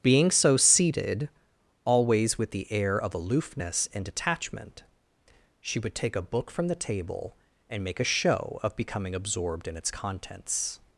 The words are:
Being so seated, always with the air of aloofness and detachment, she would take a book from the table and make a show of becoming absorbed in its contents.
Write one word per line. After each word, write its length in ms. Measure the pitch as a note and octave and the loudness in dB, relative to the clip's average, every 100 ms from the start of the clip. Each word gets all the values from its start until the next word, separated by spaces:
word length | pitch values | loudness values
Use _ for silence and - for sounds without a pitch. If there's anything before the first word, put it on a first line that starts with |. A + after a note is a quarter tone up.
Being 280 | C3 C3+ F3 | 6 6 6
so 260 | - D#3 C3 | 6 6 6
seated, 720 | - - F3 - G2+ G2+ D3 _ _ _ _ _ | 6 6 4 0 -4 -4 -6 _ _ _ _ _
always 560 | A#2 B2 A#2+ A2 A2 - | 2 4 4 4 2 0
with 120 | A2 | -4
the 200 | G2 - | -4 -4
air 260 | G#2+ G2+ | -2 0
of 200 | G2+ G#2 | 0 -2
aloofness 760 | F2+ F2 C#3 - - F2 - - | -6 0 -2 -2 -8 -4 -4 -4
and 100 | G2+ | -6
detachment, 800 | F#2 - - E3 - - - - _ _ _ _ _ _ _ _ | -6 -4 -4 -4 -6 -10 -14 -20 _ _ _ _ _ _ _ _
she 200 | - A#2+ | -6 -4
would 160 | G#2+ | -4
take 200 | - A#2 | -4 -2
a 80 | G2 | -4
book 280 | F2 A#2 - | -2 -4 -4
from 180 | - F3 | -4 -2
the 60 | |
table 640 | E3+ - G2+ F2 - - _ _ _ _ | -2 -2 -4 -4 -8 -10 _ _ _ _
and 120 | G#2+ | -6
make 160 | F#2 - | -4 -2
a 60 | |
show 560 | B2 - F3 A#2+ - - | 0 2 2 2 -2 -4
of 140 | A2 - | -4 -4
becoming 380 | A#2 A2 F#2 | -4 -4 -4
absorbed 520 | F#2 G2+ G2 F2 E2 E2+ | -4 -4 -4 -2 -4 -8
in 100 | E2 | -6
its 140 | - | -8
contents. 920 | - G2+ F#2+ - F#2+ - - - - _ | -6 -6 -6 -10 -14 -6 -4 -4 -8 _